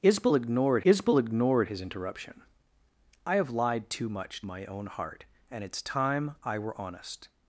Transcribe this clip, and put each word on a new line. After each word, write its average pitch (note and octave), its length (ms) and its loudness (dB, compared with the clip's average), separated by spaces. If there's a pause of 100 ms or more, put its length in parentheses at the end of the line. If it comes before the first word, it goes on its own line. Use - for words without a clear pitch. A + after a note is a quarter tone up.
Isbel F#3+ 300 4
ignored B2 520 2
isbel F#3 320 6
ignored A#2+ 540 4
his F#2+ 120 -6
interruption. F#2 600 -10 (840)
"I F#3 120 0
have E3+ 120 0
lied A#2 400 0
too - 180 -4
much G2 380 -8
my F#2+ 200 -8
own G2 220 -8
heart, - 380 -8 (240)
and A2 140 -10
it's - 180 -10
time C#3+ 640 -2
I G#2+ 160 -4
were G#2+ 180 -6
honest. - 520 -12 (200)